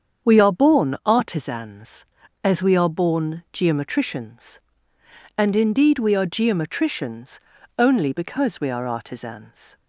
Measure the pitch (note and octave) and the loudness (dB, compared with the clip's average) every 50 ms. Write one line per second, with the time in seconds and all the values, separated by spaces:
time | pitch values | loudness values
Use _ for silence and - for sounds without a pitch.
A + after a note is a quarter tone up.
0 | _ _ _ _ _ A#3 A3 A3 G3+ G3+ F3+ - C4+ D4+ D#4 C4+ D#3+ C3+ C3+ - | _ _ _ _ _ 6 8 8 8 6 4 4 4 4 4 4 2 -2 -4 -2
1 | _ G#3+ A3 B3 A#3 - - D#3+ - - B2 A#2 A#2 G#2+ G2+ G2+ A2 - - - | _ 2 2 2 0 -2 -6 -6 -6 -4 -8 -8 -10 -12 -16 -16 -14 -12 -12 -12
2 | - _ _ _ _ _ _ _ - G3 F#3 - F3+ F#3+ F#3 F3+ F3 E3+ D#3+ F3+ | -14 _ _ _ _ _ _ _ 0 0 0 2 2 2 2 4 2 0 0 0
3 | F3 E3+ D#3+ E3 D#3 D#3 D#3+ E3+ _ _ - - F3+ E3+ D#3 C#3+ C#3 - - C#4+ | 0 0 0 0 -2 -4 -6 -8 _ _ -6 -2 0 0 0 0 -4 -2 -2 -2
4 | B3+ - - C#3 A2+ G#2+ A2+ _ - - - - _ _ _ _ _ _ _ _ | -2 -2 -6 -10 -10 -12 -16 _ -14 -14 -14 -14 _ _ _ _ _ _ _ _
5 | _ _ - - - - _ - G#3 G#3 G3 G#3+ A3+ G#3+ G#3 C4+ D4 D4+ C#4+ - | _ _ -20 -20 -20 -10 _ -2 0 0 2 2 0 2 2 4 4 4 4 2
6 | A3 G#3+ G3+ F#3+ F#3+ E3+ - - A3+ A#3 G#3 F3 D#3 - - - D#4+ D4+ - - | 2 0 0 0 0 -2 -2 -2 0 0 0 -2 -4 -4 -4 -4 -2 -2 -2 -6
7 | - A#2+ A2+ A2+ B2 - - - _ _ _ _ - _ _ - A#3+ C4 C4+ A3+ | -8 -8 -10 -12 -14 -14 -16 -16 _ _ _ _ -20 _ _ 2 2 4 4 2
8 | D#3 C#3 C3 - F3 - - C4+ C#4+ A#3 - - D3+ C3+ B2 A#2+ B2+ B2 A#2 A#2 | 0 0 -2 -4 -8 -6 -2 -2 -2 -2 -2 -4 -4 -4 -4 -4 -4 -4 -6 -6
9 | - - B2+ A#2+ - A#2 A2+ G#2+ A2 A2 _ - - - - _ _ | -8 -10 -12 -10 -10 -10 -12 -14 -18 -20 _ -14 -14 -14 -14 _ _